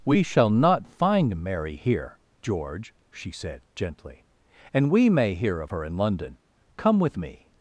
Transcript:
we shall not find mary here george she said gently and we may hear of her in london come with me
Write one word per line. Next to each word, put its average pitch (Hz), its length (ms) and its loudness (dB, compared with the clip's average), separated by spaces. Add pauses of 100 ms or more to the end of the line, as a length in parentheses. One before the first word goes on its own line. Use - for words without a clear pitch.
we 190 200 4
shall 120 260 4
not 123 380 4
find 175 480 0
mary 82 400 -6
here 87 420 -4 (240)
george 82 540 -6 (160)
she - 180 -14
said 76 320 -12 (140)
gently - 480 -10 (500)
and 139 160 2
we 226 220 4
may 117 240 2
hear 85 260 -2
of 76 120 -8
her 82 120 -6
in 80 140 -8
london 90 400 -2 (400)
come 214 240 2
with 170 180 -2
me - 300 -12 (140)